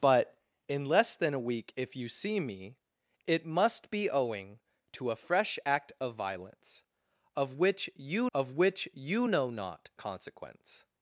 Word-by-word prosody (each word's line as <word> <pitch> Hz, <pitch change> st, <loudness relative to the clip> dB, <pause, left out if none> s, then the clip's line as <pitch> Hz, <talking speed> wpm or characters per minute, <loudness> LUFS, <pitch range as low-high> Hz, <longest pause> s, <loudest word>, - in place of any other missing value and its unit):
But 135 Hz, -3 st, +5 dB, 0.3 s
in 140 Hz, 0 st, -2 dB
less 165 Hz, +11 st, +6 dB
than 160 Hz, -4 st, +1 dB
a 135 Hz, -, -1 dB
week 120 Hz, -2 st, -4 dB
if 130 Hz, 0 st, -5 dB
you 125 Hz, -2 st, -6 dB
see 205 Hz, -, +1 dB
me, 105 Hz, -, -7 dB, 0.5 s
it 165 Hz, -1 st, +2 dB
must 180 Hz, +8 st, +2 dB
be 210 Hz, -1 st, +1 dB
owing 110 Hz, -6 st, -1 dB, 0.3 s
to 125 Hz, -3 st, -3 dB
a -, -, -2 dB
fresh 180 Hz, -, +2 dB
act 140 Hz, 0 st, +1 dB
of 125 Hz, -3 st, -3 dB
violence, 95 Hz, -3 st, -8 dB, 0.5 s
of 135 Hz, -2 st, -1 dB
which 195 Hz, +5 st, +3 dB
you 195 Hz, -, -1 dB
of 130 Hz, -1 st, 0 dB
which 190 Hz, +5 st, +3 dB
you 190 Hz, -, 0 dB
know 140 Hz, -, +3 dB
not 95 Hz, -7 st, -8 dB
consequence. -, -, -11 dB
140 Hz, 160 wpm, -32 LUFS, 120-180 Hz, 0.5 s, less